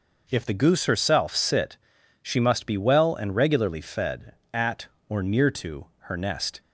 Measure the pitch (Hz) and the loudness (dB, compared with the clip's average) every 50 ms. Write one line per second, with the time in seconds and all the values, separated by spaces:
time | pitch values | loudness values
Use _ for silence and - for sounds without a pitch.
0 | _ _ _ _ _ _ 127 120 - - 107 95 127 160 185 - - - 120 - | _ _ _ _ _ _ -2 -2 -2 -2 -2 2 4 4 4 2 2 0 0 0
1 | - 151 156 135 85 151 - - - - 151 117 76 - - _ _ _ _ _ | 2 2 2 2 2 0 -4 -4 -2 0 0 0 0 -2 -8 _ _ _ _ _
2 | _ _ _ _ _ - - 123 120 120 120 - - - 107 98 98 120 135 151 | _ _ _ _ _ -4 -2 2 2 2 2 0 -2 -4 -4 0 2 4 4 6
3 | 160 165 160 - 107 101 92 107 135 156 151 123 110 92 80 80 80 - - 110 | 4 2 0 -4 -6 -2 2 2 4 4 4 2 2 0 -2 -6 -10 -8 -6 -4
4 | 95 76 64 62 - - - _ _ _ - 117 117 117 117 - - - _ _ | -4 -4 -4 -8 -12 -20 -20 _ _ _ -4 -2 -2 -2 -4 -6 -14 -20 _ _
5 | _ _ 107 104 95 95 104 120 143 139 - - - 85 76 69 - _ _ _ | _ _ -4 -2 -2 0 2 2 2 2 0 -2 -10 -10 -10 -10 -14 _ _ _
6 | - - 95 87 90 101 87 - - - - - _ _ | -10 -8 -6 -6 -4 -6 -4 -6 -8 -10 -10 -12 _ _